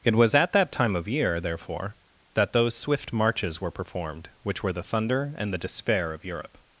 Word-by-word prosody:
It 115 -2 +4
was 115 -1 +6
at 170 +5 +6
that 195 -3 +5
time 120 -8 +2
of 85 +1 -3
year, 110 - +1
therefore, 85 -1 -6 0.4
that - - +2
those 120 -1 +4
swift 145 +2 -1
marches 110 -7 +1
were - - -3
performed 80 -2 -8
which - - -4
were 95 - 0
the 90 0 -6
thunder 125 +6 -1
and 105 -2 -3
the - - 0
despair 85 -1 0
of 80 - -13
Europe. - - -8
110 Hz, 205 wpm, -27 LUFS, 85-120 Hz, 0.4 s, was